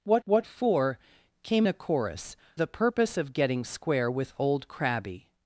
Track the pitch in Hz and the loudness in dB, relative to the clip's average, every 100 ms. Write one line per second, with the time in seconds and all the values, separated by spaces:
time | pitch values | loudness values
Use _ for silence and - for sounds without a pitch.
0 | 202 226 190 214 - - 247 160 135 123 | 2 2 4 2 2 -2 2 4 2 -2
1 | _ _ _ _ - 220 220 - - 151 | _ _ _ _ -2 2 2 0 -2 -2
2 | 104 80 - - _ - 160 - 233 233 | -2 -6 -14 -18 _ -4 -4 0 0 2
3 | 226 - 143 139 135 127 120 - - 139 | -2 -2 -4 0 0 0 -4 -8 -2 0
4 | 120 127 135 - 139 143 - - 139 117 | 0 -2 -6 -2 0 0 -4 -4 -2 -2
5 | 98 92 _ _ | -6 -14 _ _